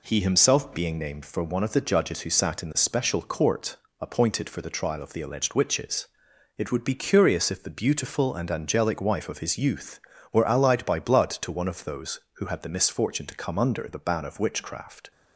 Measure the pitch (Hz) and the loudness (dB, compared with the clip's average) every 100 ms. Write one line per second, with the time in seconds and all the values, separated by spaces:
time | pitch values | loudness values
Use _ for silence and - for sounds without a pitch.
0 | - 110 95 92 - 143 - 78 85 80 | 0 0 2 4 6 4 2 -4 -2 -2
1 | 76 71 71 - 82 92 107 139 - 87 | -6 -8 -6 -4 -2 -2 0 0 2 2
2 | 78 82 82 - 87 78 82 - - 117 | 2 -6 -2 0 0 -4 -6 -2 0 0
3 | - 90 - - 143 73 - - _ _ | 0 -2 -4 2 2 2 -6 -12 _ _
4 | 123 - 117 - - - 82 - 85 76 | -6 2 2 2 -6 -8 -8 -4 -4 -4
5 | 71 82 71 71 - 131 143 - - - | -8 -8 -8 -6 -2 0 0 -2 -4 -8
6 | - _ _ _ _ - 110 123 139 131 | -8 _ _ _ _ -6 0 0 0 -4
7 | - 196 180 85 - 95 - 76 117 147 | 4 6 6 4 0 -4 -8 -2 0 0
8 | 123 - 131 82 85 82 78 117 110 - | -2 -2 0 -2 -2 -2 0 2 2 0
9 | 98 90 - - 85 - 135 87 - - | 0 -2 -4 -6 -6 -2 -2 -2 -8 -18
10 | _ - - 110 95 123 135 123 - 82 | _ -20 0 2 4 4 4 4 2 0
11 | 80 123 85 - - 85 92 90 - 71 | 4 4 4 -2 -6 -2 -4 -4 -8 -8
12 | 76 - _ - 98 82 76 90 - - | -8 -12 _ -8 -6 -6 -6 -2 -2 0
13 | 104 - 71 - - 85 127 110 - - | -2 -2 -10 -8 -4 0 0 0 -6 -6
14 | - 85 71 - 107 - - - - - | -2 -2 -4 -2 -2 -2 -10 -14 -14 -20
15 | - _ _ | -20 _ _